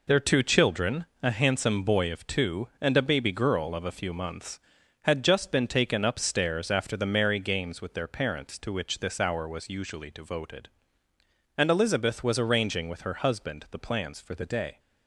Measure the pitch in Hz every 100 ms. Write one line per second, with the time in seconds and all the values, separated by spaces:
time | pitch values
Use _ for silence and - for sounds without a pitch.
0 | - 139 - 143 - - 135 82 90 147
1 | 170 _ 127 107 139 131 113 101 95 101
2 | 87 82 - - 113 87 120 _ 147 135
3 | 135 143 117 92 127 98 80 85 87 -
4 | 95 85 90 85 - - _ _ _ _
5 | - 143 143 190 - 135 123 135 120 107
6 | 107 - - - 87 80 - 98 - 98
7 | 101 104 104 104 95 95 87 82 90 -
8 | 82 - 131 78 69 - - 95 85 -
9 | 92 - 95 82 80 82 - 95 95 82
10 | 73 - 80 85 80 - - _ _ _
11 | _ _ _ _ _ - 156 170 226 143
12 | 117 - 123 113 113 117 110 90 82 87
13 | 95 - 135 113 85 76 - - - 117
14 | 78 76 - 80 87 117 78 - _ _